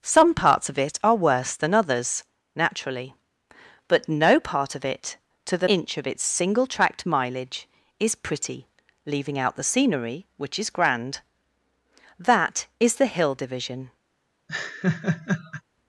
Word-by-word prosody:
Some 320 +1 +7
parts - - +4
of 140 - -5
it 140 +2 -1
are 225 +2 +6
worse 130 - +1
than 155 +5 -1
others, 130 - +2 0.3
naturally; 130 -1 -2 0.7
but - - +2
no 160 - +6
part 140 - -3
of 145 -2 -11
it, 135 -1 -5 0.3
to 180 - -2
the 185 - +2
inch 185 -6 +1
of 145 -3 -7
its 130 - -4
single 205 +9 +2
tracked 190 -7 +1
mileage, 130 -5 -3 0.3
is 220 +2 +1
pretty 70 - -7 0.4
leaving 145 -1 -5
out 130 -1 -1
the - - -3
scenery, 185 - 0
which 145 +7 -6
is 215 - -3
grand. 135 -6 0 1.0
That - - +2
is 235 0 +4
the 275 - +3
Hill 165 - 0
Division. 130 -1 -8
145 Hz, 135 wpm, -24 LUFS, 130-205 Hz, 1.0 s, Some